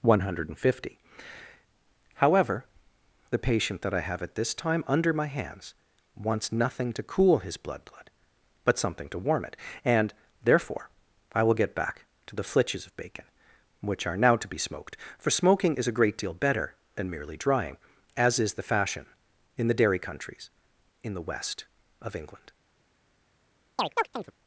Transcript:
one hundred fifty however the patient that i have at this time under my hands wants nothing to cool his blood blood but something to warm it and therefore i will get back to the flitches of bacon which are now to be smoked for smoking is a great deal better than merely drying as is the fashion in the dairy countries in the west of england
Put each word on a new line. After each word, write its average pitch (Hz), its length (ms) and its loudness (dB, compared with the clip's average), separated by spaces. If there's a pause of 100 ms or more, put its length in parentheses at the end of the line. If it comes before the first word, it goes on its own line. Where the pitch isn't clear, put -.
one 110 200 6
hundred 85 360 -4
fifty - 400 -2 (1160)
however 143 500 2 (640)
the 123 80 0
patient 110 460 0
that 95 100 -2
i 92 60 0
have 85 220 -4
at 87 140 -8
this - 180 -2
time 165 340 -2
under 160 260 2
my 151 140 -2
hands 131 480 -10 (400)
wants 107 360 -2
nothing 120 420 0
to - 100 -6
cool 185 360 4
his 87 160 -8
blood - 300 -10
blood - 240 -20 (560)
but - 140 4
something 80 300 -4
to 90 100 -6
warm 120 260 0
it - 100 -14 (300)
and 110 280 4 (300)
therefore - 460 2 (440)
i 110 100 2
will 113 100 4
get 110 220 0
back - 300 -6 (220)
to - 80 -14
the 98 80 -4
flitches - 440 0
of - 100 -20
bacon - 300 -14 (560)
which 101 260 -2
are 87 100 -2
now 120 200 6
to 107 100 -8
be - 100 -10
smoked - 380 -8 (220)
for - 140 -2
smoking 180 440 4
is 120 140 -2
a 113 80 -4
great 110 200 2
deal 90 160 -6
better 107 420 -2 (200)
than 92 160 -4
merely 78 240 -10
drying 90 400 -2 (400)
as 123 240 4
is 107 140 2
the - 100 -10
fashion - 440 -2 (500)
in 120 100 0
the 117 80 2
dairy 104 240 4
countries - 500 -12 (540)
in 107 100 -6
the 87 140 -8
west - 380 -8 (360)
of - 140 -8
england - 380 -12 (1900)